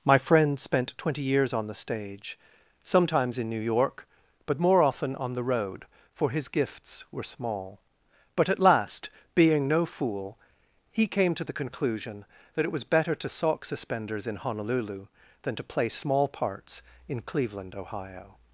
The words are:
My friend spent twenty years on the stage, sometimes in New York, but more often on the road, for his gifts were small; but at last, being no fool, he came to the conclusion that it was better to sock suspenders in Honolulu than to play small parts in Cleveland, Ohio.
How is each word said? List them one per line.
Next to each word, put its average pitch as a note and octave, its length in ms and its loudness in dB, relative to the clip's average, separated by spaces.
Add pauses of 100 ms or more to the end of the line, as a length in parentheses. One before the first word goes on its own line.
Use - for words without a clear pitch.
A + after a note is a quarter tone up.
My C#3 140 8
friend D3+ 420 4
spent - 380 -2
twenty D3 240 -4
years C3+ 320 2
on A2 140 -2
the G#2 80 -8
stage, G#2 600 -6 (480)
sometimes D3+ 540 2
in A#2 100 -2
New A2+ 120 -4
York, A2+ 480 0 (400)
but C#3 120 -2
more F3+ 220 6
often C3+ 340 2
on B2+ 200 -6
the B2 80 -4
road, A2+ 420 -2 (260)
for C#3 200 0
his C#3+ 160 -4
gifts - 640 -4
were C#3 100 -8
small; G2+ 560 -8 (580)
but F3 140 4
at F#3+ 100 0
last, D3+ 520 4 (240)
being D#3 320 6
no D#3+ 180 2
fool, G2+ 540 -6 (520)
he A3 140 2
came F#3 300 2
to - 80 -6
the - 100 -6
conclusion A2+ 720 -4 (300)
that D#3 100 2
it E3 60 -4
was D3+ 120 -4
better D#3+ 300 2
to C#3 160 -6
sock - 380 -2
suspenders A2 600 -6
in G#2+ 80 -4
Honolulu G#2+ 720 -4 (380)
than A#2+ 100 -2
to - 80 -8
play A#2+ 260 -2
small C#3 380 0
parts - 560 -6 (260)
in A#2+ 140 -4
Cleveland, G2+ 520 -4
Ohio. F#2+ 600 -10 (180)